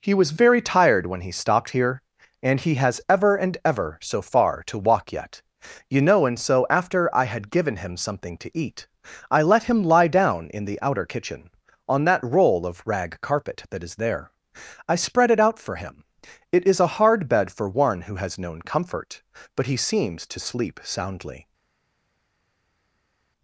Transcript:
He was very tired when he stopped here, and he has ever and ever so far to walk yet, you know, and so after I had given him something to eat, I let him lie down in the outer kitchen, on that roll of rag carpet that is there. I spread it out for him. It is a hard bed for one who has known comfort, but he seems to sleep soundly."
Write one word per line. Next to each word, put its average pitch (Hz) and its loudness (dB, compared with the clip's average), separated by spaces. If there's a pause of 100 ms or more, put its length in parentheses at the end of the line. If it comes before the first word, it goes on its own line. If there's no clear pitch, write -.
He 202 0
was 180 2
very 240 4
tired 139 4
when 90 -6
he 92 -10
stopped 110 0
here, 127 -2 (400)
and 131 0
he 165 0
has 127 0
ever 202 4
and 185 -2
ever 95 -2
so 104 -4
far 95 2
to - -8
walk 104 2
yet, - -10 (480)
you 135 2
know, 170 4
and 120 -2
so 131 2
after 180 0
I 127 2
had 104 -8
given 151 0
him 87 -8
something 92 -8
to - -12
eat, - -8 (420)
I 151 4
let 214 4
him 226 2
lie 170 6
down 135 0
in 104 -8
the 101 -6
outer 123 -2
kitchen, 76 -10 (360)
on 139 2
that 180 2
roll 120 2
of 90 -8
rag 92 -6
carpet - -6
that 95 -8
is - -14
there. 104 -4 (580)
I 170 2
spread 247 0
it 220 4
out 220 2
for - -8
him. - -14 (480)
It 180 2
is 190 4
a 175 2
hard 214 2
bed 101 2
for 104 -6
one 107 0
who 101 -10
has 95 -6
known 85 -10
comfort, - -6 (340)
but 151 -2
he 135 -2
seems 117 -4
to - -14
sleep 120 -6
soundly." 90 -10 (2000)